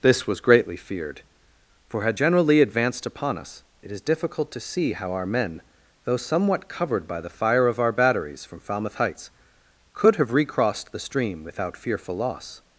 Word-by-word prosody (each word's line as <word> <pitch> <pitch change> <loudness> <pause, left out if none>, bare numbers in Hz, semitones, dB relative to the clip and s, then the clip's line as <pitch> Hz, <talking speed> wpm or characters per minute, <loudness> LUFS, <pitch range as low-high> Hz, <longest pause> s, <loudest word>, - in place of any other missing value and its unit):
This 130 -1 +5
was - - -3
greatly 120 -1 +6
feared, - - -9 0.7
for 110 -2 -5
had 115 -1 0
General 170 +6 +4
Lee 150 0 +7
advanced 125 -2 +2
upon - - -4
us, 60 - -13 0.2
it 100 - -17
is 100 -2 -8
difficult 155 0 -2
to - - -9
see 180 - -2
how 95 -3 -6
our 95 0 -3
men, 100 -6 -3 0.4
though 125 +1 +1
somewhat 170 +10 0
covered 175 - -3
by 85 -1 -6
the 85 - -10
fire 120 +5 +3
of 120 0 0
our 115 -1 +2
batteries 125 - +1
from - - -16
Falmouth 105 +1 -6
Heights, - - -3 0.6
could 220 +1 +5
have 140 -7 0
recrossed 145 +2 +1
the - - -7
stream 105 - -3
without 85 - -7
fearful - - -5
loss. - - -6
125 Hz, 185 wpm, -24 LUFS, 105-150 Hz, 0.7 s, Lee